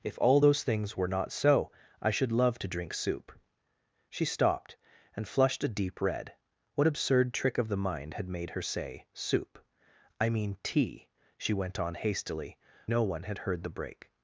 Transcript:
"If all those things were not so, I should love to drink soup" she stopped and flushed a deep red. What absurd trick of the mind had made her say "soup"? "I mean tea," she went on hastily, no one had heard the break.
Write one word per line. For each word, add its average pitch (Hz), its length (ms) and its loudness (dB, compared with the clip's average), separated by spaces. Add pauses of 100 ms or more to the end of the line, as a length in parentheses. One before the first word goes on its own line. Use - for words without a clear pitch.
"If - 160 -6
all 139 220 6
those 147 240 6
things 107 320 -2
were 92 120 0
not 95 240 -2
so, 135 400 4 (300)
I 110 80 2
should 120 220 0
love 120 280 2
to - 80 -6
drink 87 260 -6
soup" - 380 -4 (760)
she - 160 -4
stopped - 520 0 (380)
and 110 120 -6
flushed - 360 2
a 143 40 -2
deep 101 320 -2
red. 80 340 -2 (420)
What 147 120 4
absurd 127 460 2
trick - 240 0
of 113 100 0
the 104 100 0
mind 80 360 -4
had 92 140 -6
made 87 240 -4
her 92 100 -4
say 67 520 -6
"soup"? - 440 -2 (640)
"I 117 100 0
mean 104 340 -2
tea," 82 460 -2 (280)
she - 160 -2
went 92 240 -2
on 85 180 -2
hastily, 80 600 -4 (300)
no 117 140 2
one 87 220 -2
had 104 160 -6
heard 90 220 -2
the 87 80 -4
break. - 400 -10 (140)